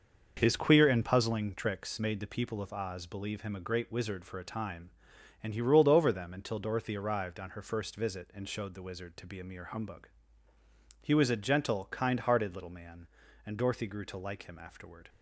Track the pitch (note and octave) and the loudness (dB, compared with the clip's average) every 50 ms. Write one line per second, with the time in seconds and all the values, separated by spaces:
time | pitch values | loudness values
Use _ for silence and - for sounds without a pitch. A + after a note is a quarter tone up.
0 | _ _ _ _ - _ _ - A#2+ A#2 - - - - D#3 D3+ D3+ C#3+ B2 A#2 | _ _ _ _ -20 _ _ 4 4 4 4 2 6 8 8 10 10 8 6 4
1 | A2 - - B2+ A2+ A2+ A2+ A2 G#2 G2+ F#2+ - - A2 G2 - - - - - | 4 4 4 4 4 4 0 0 -2 -4 -4 -2 -2 -2 -2 -2 -8 -10 -6 -2
2 | A2 A2 A2 G2 G#2 - - B2 B2 - A#2 G2+ G2 - G#2 G#2 G2 F#2 F2+ F#2 | -2 -2 -2 -2 -6 -6 -4 -6 -4 -4 -4 -6 -6 -6 -6 -6 -6 -6 -6 -10
3 | F2 E2+ - G2 G2+ G#2 G#2 G2 - G#2+ G2+ G2 F2 G2 A2+ A#2 A#2 - A2 B2 | -10 -10 -8 -6 -6 -6 -6 -6 -6 -8 -8 -8 -4 -2 -2 -2 -2 -2 -4 -4
4 | A#2 G#2+ G2 F2+ F2 - - F#2 F2+ - - A2+ A2 G2 F2 E2+ E2+ F2+ - _ | -2 -2 -6 -8 -8 -12 -12 -12 -10 -8 -8 -6 -6 -6 -8 -10 -14 -18 -20 _
5 | _ - - - - - _ _ - A2+ G#2 A2+ A#2 B2 D3 D#3 D3+ C#3+ D3 E3+ | _ -20 -20 -20 -20 -20 _ _ -8 -6 -4 -2 4 8 8 8 10 10 8 8
6 | D#3+ C3+ G2+ F#2 F2+ E2+ F2+ F#2+ - - A2+ G#2+ F#2+ A2 A2 A#2 - - G#2 G2+ | 6 4 2 0 -6 -8 -10 -12 -8 -6 -6 -4 -2 -2 -2 -2 -2 -4 -6 -4
7 | G2 G#2+ G#2+ G2+ F#2 F2+ F2 - F#2+ F2+ - G#2+ - - A2+ A2 G#2 - - G#2 | -2 -2 -2 -2 -4 -6 -8 -10 -12 -10 -12 -14 -8 -4 -4 -4 -4 -6 -6 -4
8 | A2+ A2+ F#2 F#2 F2 - - G2+ G2 F2 - - G#2 G2 F2 F#2+ F#2 F#2 F2+ F2 | -4 -4 -4 -6 -12 -12 -12 -10 -8 -8 -6 -6 -6 -8 -8 -10 -10 -10 -10 -10
9 | F2+ E2+ E2 - - F2+ G2 F#2 F2+ F#2 F#2 F2+ F2 - - A2+ A2 F#2+ E2 - | -12 -14 -14 -16 -14 -12 -10 -10 -10 -10 -10 -12 -12 -8 -6 -6 -6 -6 -10 -14
10 | - - _ _ _ _ _ _ _ _ _ _ _ _ _ _ _ _ - _ | -18 -20 _ _ _ _ _ _ _ _ _ _ _ _ _ _ _ _ -20 _
11 | - - D3 D3+ D3 B2 A#2+ G#2+ G2 B2+ C#3 D3+ D3 - A2 G2 F#2+ - - - | -2 2 4 4 4 4 2 0 2 2 2 2 2 0 -2 -2 -4 -8 -4 -2
12 | C3 B2+ B2+ B2 - B2 B2 A2+ G#2+ G2 F2 F#2+ F2 E2+ F2+ F2 E2+ E2+ E2+ F2 | 0 0 0 0 4 4 4 4 4 -2 -6 -10 -10 -10 -12 -14 -14 -16 -16 -18
13 | E2+ - _ - - - - - - G#2+ G#2+ G#2 B2 B2+ A#2+ - A#2 G2+ G2+ G#2 | -20 -20 _ -20 -20 -20 -20 -16 -10 -10 -4 0 0 0 0 0 -4 -6 -4 -8
14 | G2 - - F#2+ F#2 G2 G2+ - - - F2 D#2+ E2+ E2+ - - - F2+ E2+ E2 | -8 -8 -10 -8 -6 -8 -8 -8 -12 -16 -16 -16 -16 -18 -16 -16 -18 -18 -18 -20
15 | E2+ - _ _ | -20 -20 _ _